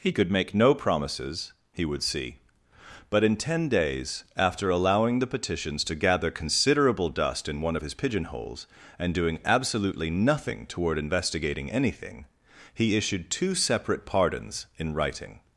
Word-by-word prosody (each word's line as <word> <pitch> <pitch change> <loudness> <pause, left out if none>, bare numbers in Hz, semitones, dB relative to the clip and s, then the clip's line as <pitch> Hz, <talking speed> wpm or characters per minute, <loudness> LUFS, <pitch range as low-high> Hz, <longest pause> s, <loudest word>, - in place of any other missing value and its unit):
He 190 - +1
could 175 - +1
make 95 0 +1
no 120 +7 +8
promises, 145 - -3 0.2
he 85 - -3
would 70 -3 -4
see. - - -2 0.7
But 105 +1 +4
in 110 0 +5
ten 160 +9 -1
days, 65 - 0
after 95 +1 +1
allowing 100 +7 +3
the 130 - 0
petitions 75 - -3
to 80 -2 -5
gather 90 -3 +3
considerable 95 - +3
dust 75 - -2
in 75 -1 -6
one 80 0 -1
of 80 - -3
his 75 -2 -8
pigeonholes - - -5 0.3
and 90 0 -1
doing 85 -2 -1
absolutely 100 -11 +1
nothing 135 - 0
toward 85 -3 -2
investigating 70 -2 -2
anything, - - -3 0.5
he 110 -2 +1
issued 100 -5 -2
two 185 +1 0
separate 135 - +1
pardons - - -1
in 80 -1 -5
writing. 75 - -4
95 Hz, 150 wpm, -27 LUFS, 80-120 Hz, 0.7 s, no